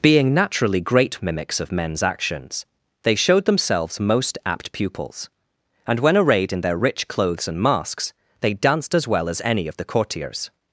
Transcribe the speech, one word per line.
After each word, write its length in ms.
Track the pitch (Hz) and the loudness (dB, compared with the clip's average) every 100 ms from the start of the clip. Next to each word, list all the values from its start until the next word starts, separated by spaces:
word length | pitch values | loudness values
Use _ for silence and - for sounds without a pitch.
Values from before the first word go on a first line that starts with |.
Being 320 | 151 151 131 | 6 6 4
naturally 480 | 151 160 - 110 95 | 2 0 0 0 0
great 400 | 85 123 135 - | 2 2 2 -2
mimics 380 | 92 80 73 - | -4 -4 -6 -6
of 120 | 82 | -4
men's 300 | 90 82 78 | -2 -2 -2
actions, 640 | 92 92 - 76 65 - - _ _ _ | -2 -2 -8 -8 -10 -14 -16 _ _ _
they 100 | 113 | -2
showed 320 | 107 - 190 | 0 4 4
themselves 540 | 196 202 - 90 82 - | 4 0 0 -2 -2 -2
most 380 | 104 117 131 - | 2 2 0 -4
apt 260 | 95 87 - | -4 -6 -8
pupils, 580 | - 98 - 67 - - _ _ _ _ _ | -4 -4 -4 -10 -10 -18 _ _ _ _ _
and 140 | - 117 | -4 2
when 180 | 147 196 | 4 4
arrayed 340 | 165 104 95 | 4 4 2
in 100 | 92 | 0
their 160 | 87 87 | 0 0
rich 300 | 123 - - | 0 -2 -6
clothes 420 | - 95 85 - | 0 0 0 -4
and 120 | 85 | 0
masks, 540 | 120 110 - - - _ _ _ | 0 0 -4 -10 -10 _ _ _
they 140 | 113 | -4
danced 400 | 101 135 156 - | 2 0 0 0
as 120 | 170 131 | -2 0
well 220 | 95 85 | 0 0
as 140 | 85 | -2
any 240 | 117 110 78 | -2 -2 -2
of 100 | - | -8
the 80 | |
courtiers. 680 | - 117 107 82 69 - - _ _ | -2 -2 -2 -6 -8 -10 -12 _ _